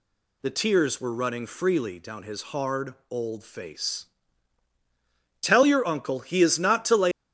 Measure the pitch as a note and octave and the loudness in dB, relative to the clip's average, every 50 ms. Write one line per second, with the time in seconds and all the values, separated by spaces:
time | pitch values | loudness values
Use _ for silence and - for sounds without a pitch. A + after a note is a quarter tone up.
0 | _ _ _ _ _ _ _ _ - C3+ C3+ - - A3 G3+ F3+ D#3 C3 - - | _ _ _ _ _ _ _ _ -6 -4 -4 -2 0 4 4 4 4 2 0 -4
1 | B2+ B2 A#2 A#2+ B2 B2 A#2+ A#2+ A#2+ G#2+ - - F3+ F#3+ F#3 D#3 A#2+ G#2 F2+ F2 | -4 -4 -2 -2 -2 -2 -2 -4 -8 -10 -8 -2 0 0 2 0 -2 -4 -8 -10
2 | - A2 A2 A2 A2+ A2 G#2+ G2+ - - - C#3+ C3+ C3 C3+ C3+ C#3 C3 B2 _ | -12 -12 -12 -12 -10 -10 -10 -10 -10 -8 -6 -4 -2 -2 -2 -4 -6 -8 -12 _
3 | _ _ B2 B2 A#2 A2+ A2 G#2 - - - A2+ F#2 E2 - - - - - - | _ _ -6 -4 -4 -4 -6 -8 -12 -14 -12 -12 -12 -12 -10 -8 -6 -6 -6 -8
4 | - _ _ _ _ _ _ _ _ _ _ _ _ _ _ _ _ _ _ _ | -12 _ _ _ _ _ _ _ _ _ _ _ _ _ _ _ _ _ _ _
5 | _ _ _ _ _ _ _ _ - - G3 A#3 C4+ C#4+ C#4+ C4+ A#3 F3+ D#3 C#3 | _ _ _ _ _ _ _ _ 2 4 6 6 8 6 4 2 2 0 -2 -2
6 | - - C3+ B2+ A#2+ - E3 F#3 E3+ D#3+ - D3+ F3+ G3 A3+ A3+ A3+ - A#3 G#3+ | -2 -4 -6 -6 -6 -4 4 4 4 4 4 0 2 2 0 0 4 2 4 4
7 | F#3 F3+ F3 _ _ _ | 4 2 0 _ _ _